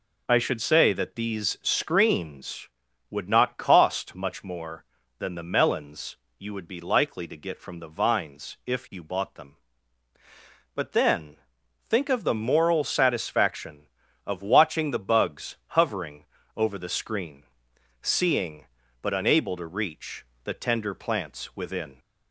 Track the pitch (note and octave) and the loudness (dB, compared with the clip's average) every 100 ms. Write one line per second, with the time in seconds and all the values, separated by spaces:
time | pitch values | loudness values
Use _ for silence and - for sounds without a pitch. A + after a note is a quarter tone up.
0 | _ _ - B2 - A#2 - D#3+ B2+ F#2+ | _ _ 2 2 2 -2 4 6 6 4
1 | F#2 - A#2 A2 G#2 - - - - E3+ | -2 -2 -4 -2 -4 -4 -4 -4 0 2
2 | A3+ B2+ E2 C#2+ - - - _ _ _ | 4 2 -2 -10 -14 -14 -16 _ _ _
3 | _ G2+ F#2 A2+ A#2+ - - E3 A#2+ - | _ -6 2 4 4 0 6 6 6 0
4 | - F#2+ F#2+ - F#2+ F2 D#2+ D#2+ _ _ | -10 -6 -6 -6 -8 -8 -8 -10 _ _
5 | _ _ F#2+ F2 E2 G#2+ D3+ F2 C#2+ D2 | _ _ -6 -6 -2 2 2 0 -6 -14
6 | - - _ _ G2+ G2+ E2+ F2+ E2+ A2 | -14 -14 _ _ -8 -8 -8 -10 0 2
7 | D3 - E2+ D#2+ F#2 F2+ - F2 D#2+ D#2+ | 2 -4 -8 -8 -8 -8 -10 -10 -10 0
8 | A2 A2 D#2+ C#2+ - - - B2 - F#2 | 2 2 -2 -14 -16 -14 -6 -6 -6 -12
9 | D#2 F#2 F#2+ - D2 D2 _ _ _ _ | -4 -4 -4 -8 -18 _ _ _ _ _
10 | _ _ - - - _ _ - C3+ A3 | _ _ -20 -20 -20 _ _ -6 -2 2
11 | B3+ G2+ D2+ D2+ _ _ _ _ _ A#3 | 4 2 -2 -18 _ _ _ _ _ 0
12 | C#4+ B3+ D#3+ A2 A2+ D3+ E3 E3 C#3 - | 2 0 2 0 2 2 4 2 0 2
13 | C3 A#2+ - A#2 G2+ - E2 D2 D2+ _ | 2 2 -2 2 2 0 -12 -14 _ _
14 | _ _ - F#2+ G2+ C3 D#3+ - D#3 A#2+ | _ _ -8 -6 4 6 6 0 -2 -4
15 | G2+ A2+ F#2 D2 - - _ D#3+ E3 G2+ | 2 2 2 -4 -16 -16 _ 2 2 -2
16 | D#2+ D2 _ _ _ - A2 G2 F2+ - | -8 -12 _ _ _ -2 -2 0 -6 -6
17 | - G#2+ E2+ C#2+ _ _ _ _ _ _ | -4 -6 -6 -12 _ _ _ _ _ _
18 | - - F3+ B2+ F2 D2+ - _ _ _ | -4 0 0 0 -2 -8 -20 _ _ _
19 | G#2 G2 G#2 D#3 G#2+ F2+ E2 F#2 G2+ D#2 | -4 0 4 2 2 -6 -6 -4 -6 -8
20 | - - - _ - - - A#2 G#2 F#2+ | -14 -14 -16 _ -8 -6 -2 -2 -2 -6
21 | - G#2+ D#2 - - - F2 F#2+ D2+ C2 | -2 -2 -4 -12 -12 -8 -6 -4 -6 -14
22 | _ _ _ | _ _ _